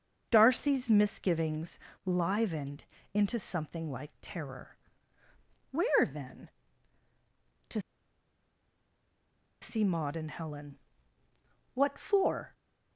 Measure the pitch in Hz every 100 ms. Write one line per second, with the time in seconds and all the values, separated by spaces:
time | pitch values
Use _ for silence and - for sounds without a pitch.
0 | _ _ _ 220 226 247 294 269 247 208
1 | 208 - - 160 160 156 165 - - -
2 | - 180 175 208 220 156 139 143 - -
3 | _ 208 202 233 - 170 156 165 165 127
4 | 147 _ - 175 139 - - - _ _
5 | _ _ - - _ _ _ 269 453 571
6 | 160 143 131 - - _ _ _ _ _
7 | _ _ _ _ _ _ _ 220 - _
8 | _ _ _ _ _ _ _ _ _ _
9 | _ _ _ _ _ _ - 214 202 170
10 | 147 160 156 - 160 143 147 143 _ _
11 | _ _ _ _ _ _ _ - 277 -
12 | - 392 370 131 - _ _ _ _